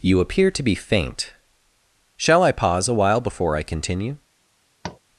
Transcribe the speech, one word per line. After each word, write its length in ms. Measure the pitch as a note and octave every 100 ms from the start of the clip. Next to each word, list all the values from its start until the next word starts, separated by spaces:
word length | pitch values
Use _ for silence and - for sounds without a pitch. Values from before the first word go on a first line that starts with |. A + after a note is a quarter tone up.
You 180 | F#2 F#2
appear 300 | F2+ - F#3+
to 120 | -
be 120 | C3
faint. 600 | F#2 - E3 A#2+ - - _ _ _ _ _ _ _ _ -
Shall 260 | - E3+
I 80 | E3+
pause 380 | - G2 F2+ G2+
a 40 |
while 280 | A#2 G2 A2+
before 340 | A#2 - E2+
I 80 | D2+
continue?" 540 | - D#2+ - F2+ A2 D3 _ _ _ _ _ _ - - _